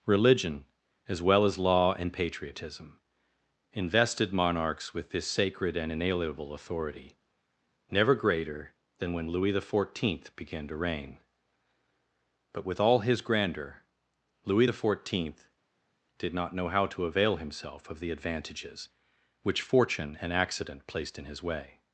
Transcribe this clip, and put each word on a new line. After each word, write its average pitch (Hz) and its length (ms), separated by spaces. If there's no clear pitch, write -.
Religion, 101 580
as 87 120
well 98 220
as 98 140
law 92 360
and 87 200
patriotism, 78 840
invested 107 580
monarchs 85 640
with 85 160
this 85 180
sacred 95 480
and 80 160
inalienable 80 640
authority, 73 640
never 101 240
greater 80 600
than 87 120
when 82 160
Louis 92 220
the 98 100
Fourteenth. 98 760
began 76 320
to 76 80
reign. 78 420
But - 120
with 92 160
all 117 200
his 113 220
grandeur 82 600
Louis 107 240
the 120 80
Fourteenth. 92 760
did 85 160
not 87 180
know 92 160
how 98 180
to 92 180
avail 95 320
himself 73 520
of 80 100
the 85 120
advantages 80 760
which - 220
fortune 80 580
and 87 100
accident 87 540
placed - 320
in 71 80
his 73 160
way. 78 380